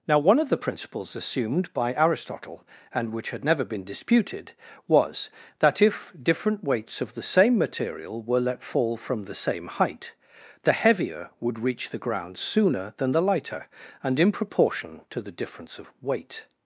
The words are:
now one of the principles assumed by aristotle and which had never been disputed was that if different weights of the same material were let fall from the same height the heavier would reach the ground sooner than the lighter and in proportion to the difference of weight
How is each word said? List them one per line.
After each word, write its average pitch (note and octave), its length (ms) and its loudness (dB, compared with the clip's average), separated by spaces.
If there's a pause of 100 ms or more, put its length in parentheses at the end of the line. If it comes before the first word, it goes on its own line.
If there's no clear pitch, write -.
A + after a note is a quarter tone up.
now D3+ 100 4
one F3+ 220 6
of D4 100 0
the E3 80 2
principles - 580 -6
assumed C3+ 580 -2
by B2 200 0
aristotle C3+ 720 -2 (260)
and A2+ 200 -2
which A2+ 180 -6
had A#2+ 160 -8
never D3+ 180 2
been G2 200 -4
disputed G2+ 720 0 (340)
was G#2 420 2 (300)
that D3 200 4
if - 320 2 (100)
different G3 420 0
weights A#2+ 380 -2
of A#2 120 -6
the - 80 -8
same A3+ 360 6
material G#2+ 680 -4
were B2 180 2
let B2 220 -2
fall A#2 340 0
from A2 260 -4
the F#2+ 120 -10
same F2 320 -4
height - 460 -4 (500)
the D3 100 4
heavier B2+ 560 2 (100)
would A#2 200 -2
reach A#2+ 300 -2
the A2 100 -8
ground G2 400 -6
sooner A#2+ 580 0
than C3 140 0
the D#3+ 100 2
lighter F3+ 460 -2 (340)
and C3 180 0
in D3+ 120 6
proportion - 680 0 (100)
to A#2+ 100 -4
the G2+ 100 -12
difference - 460 -10
of - 240 -18
weight - 440 -6 (200)